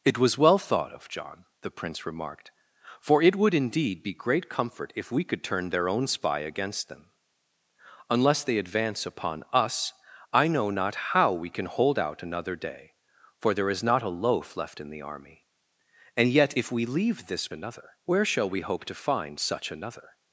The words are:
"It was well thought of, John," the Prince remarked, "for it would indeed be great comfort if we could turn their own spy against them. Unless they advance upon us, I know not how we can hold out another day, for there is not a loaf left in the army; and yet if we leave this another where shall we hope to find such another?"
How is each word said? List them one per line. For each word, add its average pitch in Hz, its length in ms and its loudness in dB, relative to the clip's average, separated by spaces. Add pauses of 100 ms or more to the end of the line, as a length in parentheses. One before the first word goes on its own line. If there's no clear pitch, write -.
"It 131 140 4
was 120 200 4
well 160 200 8
thought 85 360 0
of, - 160 -20
John," 76 360 -12 (160)
the - 80 -8
Prince - 380 -8
remarked, 80 440 -8 (480)
"for 147 220 6
it 180 140 8
would 202 180 4
indeed 131 480 0
be 98 120 -6
great 143 360 -2
comfort 117 460 -4
if - 160 -8
we 139 120 0
could 110 200 -4
turn 90 260 -2
their 87 180 0
own 113 200 0
spy 73 320 -2
against 98 500 -6
them. 76 220 -18 (960)
Unless 131 340 4
they 120 140 0
advance 104 480 -2
upon 80 380 -6 (100)
us, 123 400 0 (400)
I 135 140 4
know 127 240 0
not 98 240 -2 (180)
how 156 200 4
we 87 160 -4
can 98 160 -6
hold 127 340 2
out 78 240 -4
another 87 320 -6
day, 71 380 -10 (440)
for 107 160 2
there 98 160 2
is 95 140 -2
not 120 180 4
a 110 80 -4
loaf 92 480 -2
left 80 220 -8
in 76 100 -10
the 76 140 -12
army; 73 420 -14 (720)
and 120 120 4
yet 139 280 4
if - 160 -2
we 117 140 0
leave 175 420 -2
this - 260 -6
another - 540 -12
where 196 200 2
shall 113 220 0
we 92 140 -2
hope 87 240 -4
to 95 80 -10
find 82 460 -4
such - 320 -4
another?" 90 440 -12 (160)